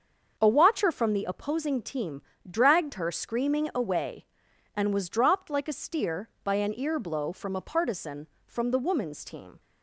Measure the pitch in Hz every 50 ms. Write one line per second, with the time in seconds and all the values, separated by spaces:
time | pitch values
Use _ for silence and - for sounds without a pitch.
0 | _ _ _ _ _ _ _ _ 220 214 220 277 320 403 - - - 359 - -
1 | 233 220 208 196 - - 180 - - - 311 330 285 302 277 247 - - - 269
2 | 214 165 143 135 _ _ _ _ _ 180 170 214 247 277 311 349 320 285 - 190
3 | 170 170 170 - - - 220 240 269 285 285 302 302 - - 254 240 170 185 170
4 | 147 123 87 - _ _ _ _ _ _ _ _ _ _ _ 208 202 208 202 202
5 | 185 - - 220 247 285 370 392 _ - 294 285 277 - - - - - - 311
6 | 226 170 160 170 226 _ _ _ _ 196 196 208 208 208 214 - 262 302 320 302
7 | 202 170 156 151 147 156 185 - - 196 190 190 - - - 320 349 254 196 -
8 | - 151 143 143 156 _ _ _ _ _ - 240 240 247 240 262 247 339 381 277
9 | 190 151 - - - - - 139 98 90 69 - _ _ _ _